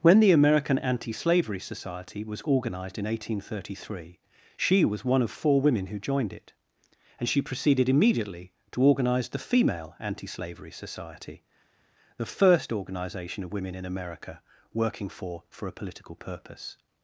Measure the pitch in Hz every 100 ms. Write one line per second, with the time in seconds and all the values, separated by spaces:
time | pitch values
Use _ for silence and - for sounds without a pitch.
0 | 165 208 214 160 147 151 143 135 131 123
1 | - 110 165 180 113 98 - - 95 90
2 | 92 104 110 107 - 135 110 92 92 107
3 | 104 113 - 107 - 107 - 98 - 98
4 | 82 - _ _ _ - - 196 139 101
5 | 123 113 113 - 156 139 143 117 90 104
6 | - 139 117 92 - _ _ _ _ _
7 | _ _ 127 143 139 127 151 131 123 135
8 | 226 139 104 87 92 _ _ - 135 123
9 | 120 123 123 - - 247 160 87 80 -
10 | 110 98 98 - 87 85 85 - 101 -
11 | 82 82 - 76 _ _ _ _ _ _
12 | _ - 113 - 190 170 - 110 92 92
13 | 90 95 87 - 87 101 92 92 92 92
14 | 90 85 - 85 _ _ _ 113 113 -
15 | 98 - 92 85 _ - 98 - 98 -
16 | - 85 - 87 - - - - _ _